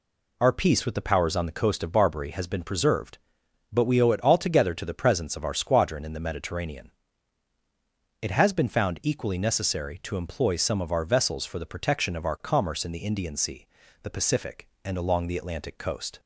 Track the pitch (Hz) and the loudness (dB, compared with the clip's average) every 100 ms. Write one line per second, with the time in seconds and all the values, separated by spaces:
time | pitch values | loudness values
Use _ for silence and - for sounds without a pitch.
0 | _ _ _ _ 123 - 185 120 - 104 | _ _ _ _ 2 4 2 2 0 -4
1 | - 95 82 90 85 - 110 95 85 104 | 2 4 4 0 -2 0 0 0 0 4
2 | 95 76 71 - 87 95 - 95 147 98 | 4 2 -6 -6 -6 -6 -4 0 2 0
3 | - - _ _ _ _ _ 117 117 123 | -4 -18 _ _ _ _ _ 2 4 6
4 | 120 107 127 175 180 160 95 85 82 - | 4 4 4 4 4 4 2 -2 -6 0
5 | 131 90 76 78 73 - - 127 82 76 | 2 2 -2 -6 -4 -4 2 4 4 -2
6 | 76 78 82 71 - 87 85 67 - _ | -8 -4 -4 -6 -6 -6 -6 -10 -16 _
7 | _ _ _ _ _ _ _ _ _ _ | _ _ _ _ _ _ _ _ _ _
8 | _ _ 107 101 202 185 131 120 98 85 | _ _ -4 2 2 4 0 2 0 0
9 | 143 151 113 90 104 - - 85 71 82 | -4 -4 -4 -2 -2 0 -2 -4 -6 -10
10 | - 95 87 - 120 85 - 101 85 85 | -6 -6 -6 0 0 2 0 -2 0 -2
11 | 82 127 - 69 - 92 80 90 - 147 | 2 0 0 -4 -6 -8 -8 -6 -4 -2
12 | - 85 82 76 - 147 92 76 85 82 | -2 -2 -4 -4 0 0 0 -4 -6 -6
13 | 90 104 85 71 - 67 _ _ _ _ | -4 -2 -4 -4 -6 -8 _ _ _ _
14 | - - - 127 - - - _ 98 92 | -10 -4 0 0 -2 -14 -20 _ -6 -4
15 | 90 87 87 87 87 80 - _ - 71 | 0 0 0 -4 -4 -8 -8 _ -6 -6
16 | - - | -10 -12